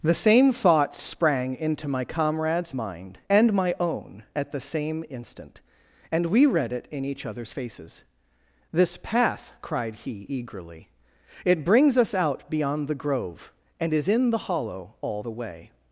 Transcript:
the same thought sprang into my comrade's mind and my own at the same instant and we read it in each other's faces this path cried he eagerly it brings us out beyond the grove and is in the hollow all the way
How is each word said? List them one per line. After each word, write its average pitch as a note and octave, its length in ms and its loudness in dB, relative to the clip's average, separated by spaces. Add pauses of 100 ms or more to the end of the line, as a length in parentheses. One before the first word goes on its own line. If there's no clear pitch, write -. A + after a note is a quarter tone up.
the D#3 120 4
same B3+ 360 6
thought D#3+ 440 4
sprang C3 600 0
into D#3 320 -2
my C3 180 -2
comrade's D#3+ 680 -2
mind F#2+ 480 -8 (100)
and G#3+ 240 4
my F#3 280 0
own G#2+ 420 -4 (100)
at C#3+ 200 -4
the - 80 -4
same D#3 480 -4
instant A#2 520 -12 (480)
and E3+ 180 0
we A#3+ 200 6
read D3+ 240 2
it B2 180 -4
in C#3 140 -6
each C3+ 220 -6
other's A2+ 260 -6
faces - 560 -10 (680)
this E3+ 300 2
path G#3 600 -2
cried A#2 340 -4
he G#2+ 320 -10
eagerly F#2+ 640 -10 (560)
it E3+ 180 2
brings A#3+ 320 6
us A#3 180 2
out D#3+ 360 -2
beyond D3 380 0
the D3+ 60 -2
grove B2 600 -4 (260)
and D#3+ 140 0
is D3 120 0
in A#3+ 260 2
the A3+ 60 0
hollow G#2+ 600 -4
all G#2+ 240 -4
the A#2 100 -6
way G2 420 -10 (180)